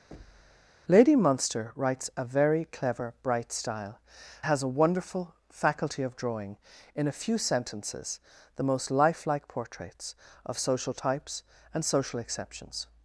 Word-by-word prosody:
Lady 240 - +10
Munster 125 - +2
writes 130 0 -1
a 130 - -2
very 145 +5 +3
clever, 120 -2 -3
bright 120 -3 -1
style, 110 -2 -5 0.5
has 145 -2 +2
a 135 - -1
wonderful 170 +4 +1
faculty 150 -2 0
of 130 -2 -3
drawing 110 -5 -5 0.4
in 145 0 0
a 140 - -7
few 230 0 0
sentences 120 - -2 0.3
the - - -4
most 130 -1 0
lifelike 145 +1 +2
portraits 120 -3 -9 0.3
of - - -7
social 130 0 0
types 135 +3 -3 0.3
and 160 - -1
social 135 -5 +1
exceptions. 65 - -7
135 Hz, 130 wpm, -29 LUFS, 125-155 Hz, 0.5 s, Lady